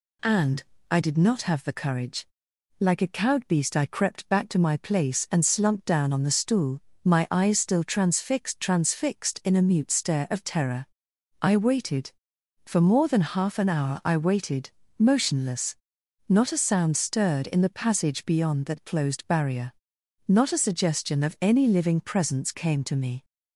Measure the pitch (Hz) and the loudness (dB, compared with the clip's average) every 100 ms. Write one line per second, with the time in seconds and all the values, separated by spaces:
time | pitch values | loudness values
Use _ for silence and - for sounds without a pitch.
0 | _ _ 226 214 143 139 - - _ 175 | _ _ 0 2 2 0 -6 -20 _ 0
1 | 160 151 190 247 - 151 - - 143 127 | 2 4 2 2 -2 -2 -4 -6 -4 -4
2 | 123 - - _ _ _ _ _ 190 180 | -6 -8 -14 _ _ _ _ _ 0 2
3 | 180 - 220 277 - 160 135 151 143 - | -2 0 0 0 0 -2 0 -2 -2 -2
4 | 196 - - 196 - 185 160 151 - 202 | -2 -4 -2 -2 0 0 2 0 -2 -2
5 | 139 131 - 175 160 - 208 208 - 160 | 0 -4 -2 0 0 0 0 0 -2 0
6 | 143 135 143 - - 214 135 135 - - | 0 0 0 -2 0 0 0 -4 -12 -4
7 | 180 165 165 180 202 214 - 180 165 208 | 2 2 2 0 2 0 0 -2 -2 0
8 | 185 170 - 262 - - - 180 160 - | 0 0 -4 -6 -6 -8 -2 0 0 -2
9 | 196 - - - 190 190 185 170 135 - | -4 -4 -8 -6 0 2 4 2 0 -4
10 | - 151 143 196 - 170 135 123 139 _ | -2 -2 -2 -6 -4 -4 -2 -6 -10 _
11 | _ _ _ _ - 208 226 262 - 135 | _ _ _ _ 0 2 2 0 -2 -6
12 | - _ _ _ _ _ - 175 175 240 | -6 _ _ _ _ _ -2 2 4 4
13 | 320 226 156 190 190 214 196 160 135 139 | 4 2 0 -2 -2 -2 -2 0 -2 -4
14 | 170 165 165 202 - 135 135 _ - - | -2 0 0 -2 -2 -6 -6 _ -20 0
15 | 220 277 - 139 131 127 - - _ _ | 2 2 0 -2 -2 -6 -8 -10 _ _
16 | _ _ - 196 254 311 - 190 165 151 | _ _ 2 2 2 -2 0 0 2 0
17 | - 226 196 143 135 180 190 - 226 214 | -2 0 0 0 0 0 0 0 -2 0
18 | 156 139 - 160 160 143 139 151 - 165 | -2 -4 -2 0 0 -2 -4 -8 -4 -2
19 | 143 135 - 165 143 123 123 _ _ _ | -2 -4 -2 0 0 -4 -8 _ _ _
20 | _ _ - 196 277 339 - 170 175 156 | _ _ 2 2 4 0 -2 0 0 -2
21 | - 143 147 - 190 240 262 185 170 165 | -2 -2 -2 0 2 4 4 2 2 0
22 | - 202 160 131 - - 165 143 131 139 | 0 -2 0 -2 -4 -4 -2 -2 -2 -4
23 | 127 123 _ _ _ | -4 -6 _ _ _